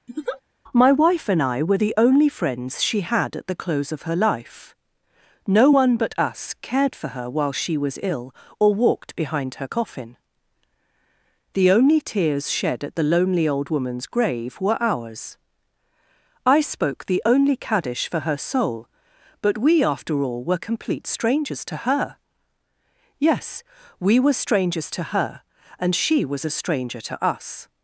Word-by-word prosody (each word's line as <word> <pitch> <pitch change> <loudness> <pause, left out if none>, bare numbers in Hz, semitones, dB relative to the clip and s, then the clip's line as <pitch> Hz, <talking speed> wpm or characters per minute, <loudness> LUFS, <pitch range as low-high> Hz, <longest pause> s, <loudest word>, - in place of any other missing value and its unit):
My 250 +2 +7
wife 320 -1 +3
and 170 -6 +3
I 130 +2 0
were 195 +4 +2
the 215 0 0
only 265 +6 +6
friends 125 - -4
she 210 - +2
had 210 +5 -1
at - - -10
the 185 - -3
close 150 -4 -3
of 155 - -7
her 165 +1 -3
life, 185 - -2 0.7
no 220 +9 +6
one 260 -4 +5
but 225 - -3
us - - -2
cared 275 0 0
for 155 - -7
her 125 -2 -8
while 145 +1 -1
she 160 +3 -2
was 145 -2 -3
ill, 135 -10 -4 0.2
or 210 0 +5
walked 235 +4 0
behind 145 -5 -4
her 135 - -7
coffin. 130 - -6 1.4
The 185 -1 +5
only 270 +10 +6
tears 155 - -1
shed - - -1
at 145 - -8
the 155 -2 0
lonely 175 -1 +2
old 140 0 -2
woman's 125 -5 -3
grave 125 - -2
were 205 +4 +1
ours. 115 - -3 1.1
I 275 +4 +7
spoke 145 - -3
the 185 +1 0
only 275 +4 +4
Kaddish 170 - -2
for 165 - -2
her 155 0 -2
soul, 140 - -3 0.5
but 205 -1 +1
we, 300 +8 +4
after 145 - -1
all, 120 -2 -4
were 180 +4 0
complete 230 +5 -5
strangers 270 +6 -1
to - - -7
her! 270 +4 -1 1.0
Yes, 320 +10 0 0.3
we 205 +7 +4
were 285 +2 +4
strangers 180 - 0
to - - -4
her, - - -3 0.4
and 180 -1 +1
she 310 - +2
was 140 +1 -5
a 155 - -2
stranger 130 -7 -3
to - - -8
us - - -4
180 Hz, 160 wpm, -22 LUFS, 140-240 Hz, 1.4 s, My